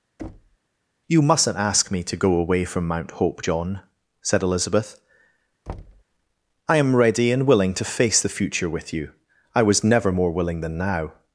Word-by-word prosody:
"You 165 -1 +4
mustn't 145 -8 +3
ask 100 -1 +2
me 90 -3 -4
to 90 - -6
go 95 -3 +2
away 90 +1 0
from 90 -1 -5
Mount 85 0 -5
Hope, - - -3
John!" 90 +4 -4 0.4
said 105 - +1
Elizabeth. 95 +3 -2 1.7
"I 160 -1 +3
am 130 -3 +3
ready 120 0 +3
and 130 +2 0
willing 95 -8 +4
to - - -4
face - - +3
the - - -4
future - - -3
with - - -8
you; 75 -3 -7 0.4
I 120 - +4
was 105 0 +3
never 110 -3 +3
more 90 -1 0
willing 85 -1 -4
than 80 0 -7
now!" 85 -5 -4
95 Hz, 165 wpm, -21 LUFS, 85-115 Hz, 1.7 s, You